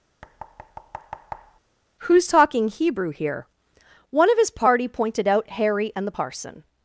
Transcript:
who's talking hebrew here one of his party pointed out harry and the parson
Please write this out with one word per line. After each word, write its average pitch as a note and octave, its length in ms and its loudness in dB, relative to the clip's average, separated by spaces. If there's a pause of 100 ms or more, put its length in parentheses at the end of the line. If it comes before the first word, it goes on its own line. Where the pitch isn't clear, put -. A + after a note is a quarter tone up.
(2000)
who's F4 260 4
talking C#4+ 420 4
hebrew G#3 420 -4
here C#3+ 360 -6 (640)
one E4 200 4
of A4+ 80 2
his A4+ 120 2
party B3 380 0
pointed A3 400 -2
out G#3 220 0
harry G#3+ 440 -2
and G3 120 -4
the G3+ 60 -6
parson - 520 -10 (220)